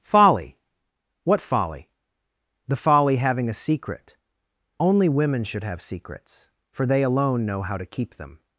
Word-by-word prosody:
'Folly! 205 -4 +5 0.7
What - - +3
folly?' - - -3 0.8
'The 140 - -1
folly 145 -2 +4
having 130 -2 0
a - - -5
secret. 155 +6 -4 0.6
Only 185 +1 +4
women 140 -4 0
should 105 +1 -6
have 90 -4 -8
secrets, 90 -2 -11 0.2
for 135 - -3
they 135 +1 +2
alone 130 -3 +1
know 100 -2 -4
how 100 +1 -5
to 95 -1 -8
keep 120 +5 -8
them.' - - -17
130 Hz, 145 wpm, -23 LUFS, 110-145 Hz, 0.8 s, Folly